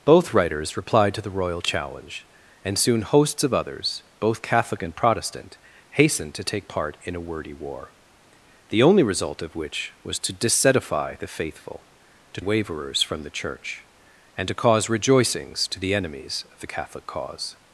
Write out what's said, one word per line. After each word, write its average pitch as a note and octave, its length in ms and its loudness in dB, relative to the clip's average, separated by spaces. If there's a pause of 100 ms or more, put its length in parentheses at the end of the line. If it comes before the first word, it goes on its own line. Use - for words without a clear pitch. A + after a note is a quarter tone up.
Both E3 300 6
writers D#2+ 440 0
replied G#2 360 2
to - 80 -8
the G#2 80 -10
royal F2+ 320 -4
challenge, - 640 -6 (360)
and G2 140 -2
soon A#2 260 2
hosts D3 400 4
of C3 100 0
others, D2 500 -4 (160)
both A2+ 220 0
Catholic A2+ 400 0
and E2 140 -8
Protestant - 640 -2 (340)
hastened C#3+ 440 2
to G2+ 80 -8
take - 260 -6
part D2+ 340 -4
in F2+ 120 -8
a F2 60 -6
wordy D#2+ 320 -8
war, C#2 400 -12 (760)
the G#2 120 4
only F3 220 8
result E2+ 380 -2
of E2 140 -10
which - 380 -8 (100)
was - 160 -6
to - 140 -4
disedify F#2+ 840 2
the E2 80 -8
faithful, - 600 -10 (460)
to - 80 -10
waverers F2 680 -2
from D#2 180 -6
the D2 80 -12
Church, - 540 -10 (520)
and F#2+ 120 -4
to G#2 60 -4
cause A2 340 4
rejoicings A2+ 760 2
to - 120 -8
the F#2+ 140 0
enemies D2+ 580 -6
of - 100 -20
the - 60 -10
Catholic - 380 -10
cause. - 520 -10 (160)